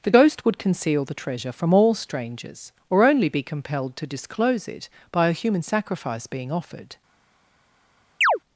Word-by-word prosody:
The - - -1
ghost 265 +3 +7
would 230 - +1
conceal 155 -6 0
the 150 - -9
treasure 125 -2 -7
from 170 +8 -1
all 215 +4 +7
strangers, 120 - -9 0.2
or 195 +5 +6
only 265 - +5
be 145 -1 -3
compelled 140 -3 -7
to 155 - -8
disclose 220 - -2
it - - -12 0.2
by 170 -1 +3
a - - +2
human 190 0 -2
sacrifice 165 - -4
being 130 +3 -8
offered." 175 0 -8
165 Hz, 155 wpm, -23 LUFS, 135-215 Hz, 0.2 s, ghost